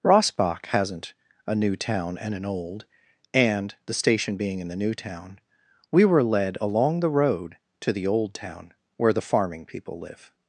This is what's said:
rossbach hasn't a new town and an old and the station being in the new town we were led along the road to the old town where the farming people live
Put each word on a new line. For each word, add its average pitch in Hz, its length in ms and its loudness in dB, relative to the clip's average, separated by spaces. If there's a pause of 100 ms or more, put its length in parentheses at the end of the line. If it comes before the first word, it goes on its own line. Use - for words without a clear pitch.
rossbach 98 640 2
hasn't 98 460 -4 (320)
a 107 80 -2
new 107 220 2
town 90 420 -4
and 107 160 -6
an 95 120 -6
old 95 400 -6 (480)
and 104 420 2 (100)
the - 80 -8
station 110 420 0
being 95 240 -2
in 87 80 -6
the 87 80 -6
new 104 180 -2
town 92 460 -12 (520)
we 180 140 8
were 170 180 6
led 101 360 2
along 120 400 0
the 170 100 0
road 139 480 0 (240)
to 123 100 0
the 95 160 -2
old 104 260 0
town 85 400 -14 (220)
where 113 180 2
the 110 80 0
farming 87 440 -2
people 85 340 -12
live - 320 -16 (160)